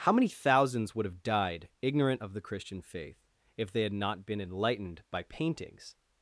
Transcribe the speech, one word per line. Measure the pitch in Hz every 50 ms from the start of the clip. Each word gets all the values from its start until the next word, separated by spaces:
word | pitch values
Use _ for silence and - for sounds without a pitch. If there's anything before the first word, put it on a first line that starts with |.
How | - 175
many | 208 247 262
thousands | 208 - - - 139 131 135 139 131 123 117 110 101 -
would | 110 104
have | 95 90 90
died | _ 120 110 104 98 90 85 82 - - _ _ -
ignorant | 135 143 147 143 135 131 123
of | 113 98
the | 95 104
Christian | - - 104 95 - - 98 92
faith | 85 - - 87 76 - - _ _ _ _ _ _ _ _
if | - 113 101
they | - 117
had | 107 104
not | 101 101 101 101 107 95 98
been | - 107 104
enlightened | 98 90 92 95 107 117 127 101 101 90 82 - - _
by | - 90 87
paintings! | _ - - 156 165 165 - - - - - - - - _ _ _ _ _